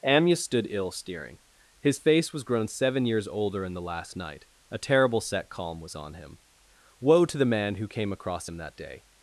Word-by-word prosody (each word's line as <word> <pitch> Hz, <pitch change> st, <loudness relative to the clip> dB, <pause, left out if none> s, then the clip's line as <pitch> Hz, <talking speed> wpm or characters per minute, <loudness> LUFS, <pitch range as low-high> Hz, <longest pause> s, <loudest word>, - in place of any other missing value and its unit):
Amyas 160 Hz, +5 st, +5 dB
stood 120 Hz, -9 st, 0 dB
ill 95 Hz, -3 st, -4 dB
steering. 80 Hz, -8 st, -10 dB, 0.4 s
His 140 Hz, -2 st, +2 dB
face 160 Hz, +1 st, +4 dB
was 150 Hz, -3 st, -7 dB
grown 115 Hz, -3 st, -1 dB
seven 130 Hz, +3 st, 0 dB
years 110 Hz, -3 st, 0 dB
older 100 Hz, -2 st, -3 dB
in 90 Hz, -, -8 dB
the 90 Hz, -, -9 dB
last 85 Hz, -1 st, -8 dB
night. 80 Hz, -6 st, -11 dB, 0.2 s
A -, -, -7 dB
terrible 130 Hz, -5 st, +3 dB
set -, -, -4 dB
calm 80 Hz, -2 st, -9 dB
was 80 Hz, -1 st, -13 dB
on 75 Hz, 0 st, -12 dB
him. 85 Hz, -, -18 dB, 0.6 s
Woe 160 Hz, +7 st, +7 dB
to 160 Hz, -, -6 dB
the 135 Hz, -, +4 dB
man 105 Hz, -4 st, 0 dB
who 110 Hz, +2 st, -6 dB
came 105 Hz, -2 st, -4 dB
across 90 Hz, -3 st, -7 dB
him 85 Hz, 0 st, -11 dB
that 80 Hz, -, -12 dB
day! -, -, -15 dB
105 Hz, 210 wpm, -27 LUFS, 90-135 Hz, 0.6 s, Woe